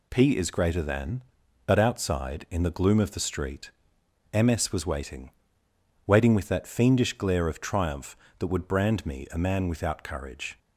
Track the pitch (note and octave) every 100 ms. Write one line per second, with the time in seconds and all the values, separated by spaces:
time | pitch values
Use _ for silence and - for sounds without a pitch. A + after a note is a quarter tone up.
0 | _ - C#3 B2 F2 - F2 E2+ D2 C#2
1 | C#2 B2+ - _ _ _ - G2 A2+ A#2+
2 | - C#2+ C2 C#2 - E2+ E2+ E2 F#2 G#2+
3 | G2+ - - - C2+ C#2+ - _ _ _
4 | _ _ _ G#2+ A#2+ A#2 - F#2+ E2 D2
5 | D2 D2 C2 _ _ _ _ _ _ _
6 | - G#2 A#2 G#2+ - - - - B2 B2+
7 | A#2+ - G2 F2+ E2 - - G#2 E2+ C#2
8 | - - _ _ F2 F2+ E2+ F#2+ G2+ A2
9 | - C2+ C2+ E2+ F2+ F#2+ F2+ D#2+ E2 D2+
10 | - C#2+ C2+ - - - _